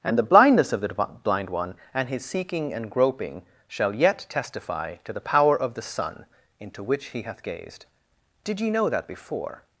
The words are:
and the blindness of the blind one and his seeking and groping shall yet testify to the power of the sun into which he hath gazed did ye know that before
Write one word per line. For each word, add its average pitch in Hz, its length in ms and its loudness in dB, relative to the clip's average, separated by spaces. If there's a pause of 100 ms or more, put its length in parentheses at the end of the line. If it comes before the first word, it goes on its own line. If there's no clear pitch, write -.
and 113 140 0
the 117 60 2
blindness 196 500 8
of 107 80 -2
the 101 80 -2 (340)
blind 98 260 0
one 90 260 -4 (180)
and 131 160 -2
his 127 160 -6
seeking 180 500 -6
and 113 160 -8
groping 110 520 0 (260)
shall 104 260 -2
yet 170 360 2
testify 87 760 -6
to - 80 -10
the 101 80 -8
power 147 400 4
of 120 140 -4
the 110 80 -8
sun - 440 -8 (340)
into 104 220 -14
which 135 260 -4
he 117 140 -8
hath 101 220 -12
gazed 85 440 -12 (580)
did 202 160 -4
ye 220 100 0
know 220 180 0
that 98 200 -2
before - 560 -10 (160)